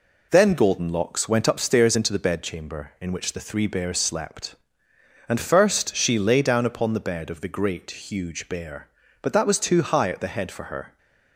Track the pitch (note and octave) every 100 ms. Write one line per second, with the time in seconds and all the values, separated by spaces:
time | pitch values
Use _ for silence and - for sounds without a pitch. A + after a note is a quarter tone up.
0 | _ _ _ E3+ G#3 E3+ G#2 F2+ E2+ E2+
1 | E2 - - A2 - - - B2+ A#2 A2+
2 | G#2+ G2+ F2+ E2+ - E2 D#2 D#2 D2 _
3 | F2+ F2+ - F#2 - G#2+ G#2+ F#2+ F2+ F2+
4 | - E2 D#2 - - - _ _ _ _
5 | _ _ - A#2 - F3 G#3 - - -
6 | - A2+ G2 C3 C#3 A#2+ A#2+ - A2+ A2
7 | F#2+ E2+ D#2+ D#2+ F#2+ F2 G2+ F2 - -
8 | - G2+ F2 D#2+ - F2+ E2 D2 - _
9 | _ _ C3+ G3+ G#3+ G3 - F3 D3+ D3+
10 | G2+ - F#2 G#2+ F2+ - D#2+ C#2 - _
11 | _ _ _